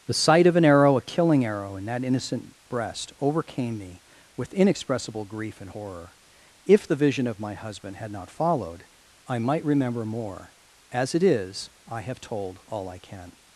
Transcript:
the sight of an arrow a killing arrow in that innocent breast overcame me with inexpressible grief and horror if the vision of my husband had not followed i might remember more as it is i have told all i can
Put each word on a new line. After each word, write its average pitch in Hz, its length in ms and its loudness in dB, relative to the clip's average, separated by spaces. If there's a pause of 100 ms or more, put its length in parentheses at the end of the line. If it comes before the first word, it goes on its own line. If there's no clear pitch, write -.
the 123 60 -4
sight 170 340 6
of 170 80 6
an 170 100 6
arrow 143 320 8
a 117 40 0
killing 156 440 2
arrow 101 300 -6
in 95 100 -10
that 123 180 -4
innocent 127 520 -4 (140)
breast 113 500 -6
overcame 139 580 -2
me 90 240 -14 (340)
with - 180 -8
inexpressible 131 720 0
grief 107 360 -10
and 95 80 -14
horror 92 480 -12 (500)
if 202 220 6
the 165 80 0
vision 135 320 0
of 104 120 -6
my 104 160 -8
husband 101 420 -12
had 110 140 -12
not 95 200 -12
followed 104 540 -2 (420)
i 123 120 -4
might 139 260 -2
remember 127 420 0
more 107 480 -8 (380)
as 127 240 -2
it 165 80 2
is 104 480 0 (160)
i 117 140 -8
have 127 200 -10
told 98 460 -8
all 98 220 -8
i 90 100 -14
can 90 340 -16 (220)